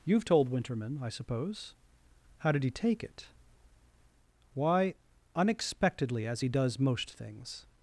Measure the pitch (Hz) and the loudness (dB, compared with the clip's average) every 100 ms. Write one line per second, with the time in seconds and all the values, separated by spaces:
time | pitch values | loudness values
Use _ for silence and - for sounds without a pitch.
0 | - 220 - 165 131 127 117 117 110 143 | 4 2 6 4 6 0 -2 -6 -6 -6
1 | 120 - 123 117 170 214 - - _ _ | -8 -8 -4 -4 -4 -6 -14 -20 _ _
2 | _ _ - - 160 147 131 - 233 226 | _ _ -20 -2 0 2 0 0 0 0
3 | - - - - - _ - _ _ _ | -4 -16 -20 -20 -20 _ -20 _ _ _
4 | _ _ _ _ _ 135 151 180 190 - | _ _ _ _ _ -2 2 2 2 -2
5 | _ _ _ - 202 220 - - 185 - | _ _ _ 0 0 0 -6 0 0 2
6 | 131 117 107 120 131 135 131 117 135 120 | -2 -2 -4 -2 0 2 0 2 0 0
7 | - - 110 107 123 - - _ | -4 -10 -14 -12 -14 -14 -16 _